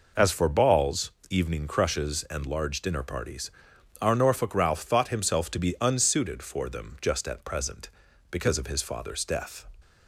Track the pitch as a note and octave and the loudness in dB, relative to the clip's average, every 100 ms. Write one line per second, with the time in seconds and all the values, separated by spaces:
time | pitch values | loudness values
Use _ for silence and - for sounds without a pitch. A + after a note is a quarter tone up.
0 | _ - G2 - E2+ D2+ C3 E2 C#2+ C#2 | _ 4 4 6 2 6 6 6 4 -2
1 | - _ - F#2+ E2 D#2+ D2 - F#2 - | -8 _ -2 0 0 -2 -2 0 0 0
2 | D2 D2 - D2+ C2+ D2+ D#2 C#2+ F#2 D#2 | -4 -4 -6 -8 -4 -4 -4 -4 -4 -6
3 | B1+ C2 - B1 - - - - _ - | -6 -8 -10 -12 -12 -14 -20 -20 _ -2
4 | G#2 A#2 C3 B2 A2 G2 E2 D#2 - A#2+ | 2 4 4 4 0 2 2 0 2 2
5 | B2+ A2+ F#2+ E2 - F2+ F2+ F2 B2 B2+ | 2 -2 0 0 -2 -2 -2 2 0 2
6 | - D#3 G2 A#1+ - C#2+ B1+ A#1+ G#1+ - | 2 2 -2 -8 -8 -6 -6 -8 -12 -4
7 | - C#2+ - - - F2+ - - - - | -2 -2 -4 -8 -6 -4 -4 -8 -18 -20
8 | _ _ _ F2 B2 D2 C2+ C#2+ - A#1+ | _ _ _ 0 0 0 -2 -4 -4 -8
9 | - - - D#2+ - - - - - _ | -6 -8 -2 -4 -4 -14 -18 -20 -20 _